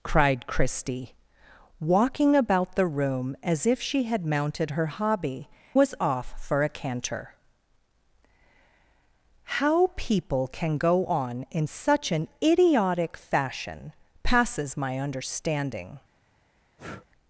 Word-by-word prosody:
cried 140 -6 +3
Christie, 130 -1 -3 0.7
walking 245 - +4
about 185 -9 +2
the 190 -1 +3
room 135 -3 -2
as 165 -4 0
if 245 +2 +3
she 275 -2 0
had 230 -6 -2
mounted 150 +1 -1
her 160 +2 -1
hobby, 155 -6 -3 0.3
was 275 0 +5
off 135 -8 -1
for 145 -1 0
a - - +2
canter, 125 -5 -6 2.1
"how 330 +6 +3
people 145 - -1
can 155 +2 -3
go 175 +3 +3
on 130 -7 -2
in 160 -3 -1
such 290 - 0
an 160 -1 -1
idiotic 245 - +4
fashion - - -4 0.3
passes 210 - +1
my 135 -2 -3
understanding. 140 - -4
160 Hz, 110 wpm, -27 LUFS, 140-220 Hz, 2.1 s, was